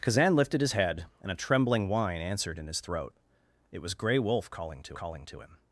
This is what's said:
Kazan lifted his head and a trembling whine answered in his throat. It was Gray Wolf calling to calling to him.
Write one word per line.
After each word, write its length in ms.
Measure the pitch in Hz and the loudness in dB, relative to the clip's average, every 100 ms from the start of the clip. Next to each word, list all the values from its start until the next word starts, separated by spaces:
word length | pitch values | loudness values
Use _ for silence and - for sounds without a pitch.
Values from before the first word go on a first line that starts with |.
Kazan 340 | - 117 180 | 4 4 6
lifted 260 | 160 139 151 | 6 4 2
his 100 | 143 | 2
head 340 | 110 90 82 85 _ | 2 0 -2 -10 _
and 100 | 98 | -8
a 40 | |
trembling 520 | 92 - 135 123 117 98 | -6 2 4 4 2 2
whine 340 | 107 101 85 | 0 0 -2
answered 360 | 85 101 87 80 | -4 -4 -4 -6
in 80 | |
his 160 | 78 80 | -6 -8
throat. 320 | - 85 67 _ _ _ _ _ _ | -4 -6 -6 _ _ _ _ _ _
It 120 | 90 | -10
was 100 | 85 | -8
Gray 240 | 92 110 131 | -4 0 2
Wolf 320 | 107 117 - | 2 0 -2
calling 320 | - 82 69 | -10 -8 -10
to 140 | - | -12
calling 320 | 73 85 78 71 | -10 -8 -10 -12
to 140 | 65 | -16
him. 200 | 64 85 _ | -16 -20 _